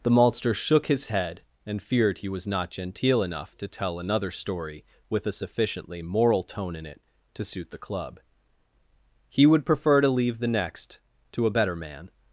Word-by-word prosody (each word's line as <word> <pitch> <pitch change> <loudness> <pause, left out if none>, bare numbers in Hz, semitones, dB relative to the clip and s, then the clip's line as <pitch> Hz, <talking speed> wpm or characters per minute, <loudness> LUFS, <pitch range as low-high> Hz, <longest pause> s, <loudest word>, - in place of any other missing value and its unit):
The 120 - +1
maltster 120 0 +5
shook 155 +7 +3
his 140 -3 0
head, 90 -6 -3 0.2
and 105 -1 -6
feared 110 -7 +2
he 100 - -7
was 95 0 -6
not 90 -3 -2
genteel 95 +8 +1
enough 85 -6 -6
to 100 - -7
tell 90 -3 -5
another 95 +1 -1
story 80 -5 -7 0.2
with - - -2
a - - -1
sufficiently 85 -1 -3
moral 105 +4 +3
tone 90 -2 -7
in 80 0 -11
it 75 -2 -15 0.3
to - - -6
suit - - -6
the - - -12
club; - - -8 1.1
he 140 - +6
would 155 -1 +7
prefer 150 -2 +5
to 140 - +5
leave 120 -3 0
the 120 - -1
next 105 -7 -3 0.3
to 120 - 0
a 110 - +3
better 100 -5 +2
man. 80 +1 -12
100 Hz, 185 wpm, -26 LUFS, 90-120 Hz, 1.1 s, would